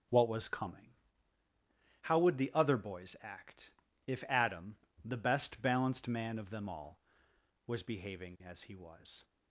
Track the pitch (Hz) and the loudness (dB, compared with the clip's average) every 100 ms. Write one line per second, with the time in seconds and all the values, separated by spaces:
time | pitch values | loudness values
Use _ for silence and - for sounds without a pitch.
0 | _ 120 117 110 - - 101 98 110 _ | _ 4 4 0 -4 -6 -6 -8 -20 _
1 | _ _ _ _ _ _ _ _ _ _ | _ _ _ _ _ _ _ _ _ _
2 | - 160 175 135 135 156 147 123 101 90 | 2 6 6 4 2 4 4 4 0 -10
3 | 92 - 107 98 - - - _ _ _ | -10 -12 -12 -12 -16 -18 -20 _ _ _
4 | - 131 - 131 117 87 95 107 _ _ | -6 -6 2 4 4 2 -12 -14 _ _
5 | 117 123 123 139 - - 131 127 131 127 | -6 -2 2 2 0 -2 2 4 2 0
6 | - 117 113 110 98 110 101 82 73 - | -2 -2 -2 -6 -6 -8 -6 -8 -10 -18
7 | _ _ _ _ _ _ - 117 101 104 | _ _ _ _ _ _ -6 -6 -6 -8
8 | 98 92 90 90 90 87 - 98 85 82 | -8 -8 -12 -14 -14 -14 -14 -16 -16 -18
9 | 78 - _ _ _ | -16 -16 _ _ _